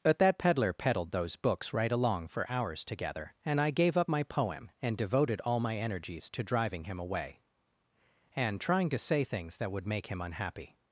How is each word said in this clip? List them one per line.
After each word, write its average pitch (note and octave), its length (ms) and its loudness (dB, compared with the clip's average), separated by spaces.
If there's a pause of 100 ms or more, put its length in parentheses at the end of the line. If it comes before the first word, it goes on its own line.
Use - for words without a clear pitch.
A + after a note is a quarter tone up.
But D#3 160 4
that F#3+ 180 6
peddler C3 360 4
peddled F#2 380 0
those F2 240 -2
books - 380 0
right A2+ 180 0
along A2 380 0
for A2 200 -4
hours A2+ 340 -4
together, D#2+ 520 -8 (100)
and D3 160 2
I D3+ 100 0
gave E3+ 240 4
up F3 160 2
my D3 140 2
poem G#2 480 -2 (100)
and A2+ 160 -2
devoted A#2 460 2
all A#2+ 180 2
my A2+ 160 0
energies F#2 540 -6
to - 140 -4
driving G2+ 400 -2
him F#2 160 -6
away F2 400 -4 (1000)
and G#2+ 220 0
trying F3+ 280 2
to C3+ 120 0
say D3 240 2
things E2 320 -6
that G2+ 160 -4
would F#2+ 120 -4
make G#2 220 -2
him F#2 160 -4
unhappy. F2 560 -6 (140)